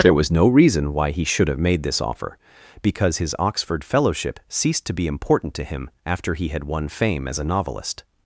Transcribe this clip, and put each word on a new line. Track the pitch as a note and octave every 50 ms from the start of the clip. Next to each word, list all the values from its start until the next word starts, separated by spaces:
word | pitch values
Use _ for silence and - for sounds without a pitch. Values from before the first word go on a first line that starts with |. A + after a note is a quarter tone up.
There | - F#2 E2
was | C#2+ D#2 -
no | E2 E2 F2+
reason | A#2+ B2 C#3 F3 D3+ G2 D#2 C#2+ D2 D2
why | D2 D2+ D2
he | C#2+ F2+ D#2
should | - - - F#2+
have | D2+ C#2 C2
made | E2 F2 F2+ D#2+ C#2+
this | C#2 C2 -
offer, | A1 A1+ A#1 - - - - _ _ _ - - - - - -
because | - G#2 - - G#2 F2+ E2
his | - F2 D2+ -
Oxford | - F2+ G2+ G#2+ - - - E2+ D#2 D2+
fellowship | - - C#3 D3 A2+ D#2+ - - C2+ - - _ _
ceased | - - - D#3 E3 - _
to | - F#2
be | F2 F2
important | D#2 D2 C#2 - - D3+ - - D2+ -
to | - D2+
him | - E2 C2+ C2 - _ _ _
after | D#2+ F2 - - - E2
he | D#2 F2
had | D2+ D2+ D2 C#2+
won | D2 D2+ D#2 D2+
fame | D2 - - A#2 A2 F2+ C#2 C2+
as | C2 B1+
a | D2+ D2
novelist. | D#2 F2+ G2 F2 B1+ A1+ G1+ - - - - _ _ _ _ _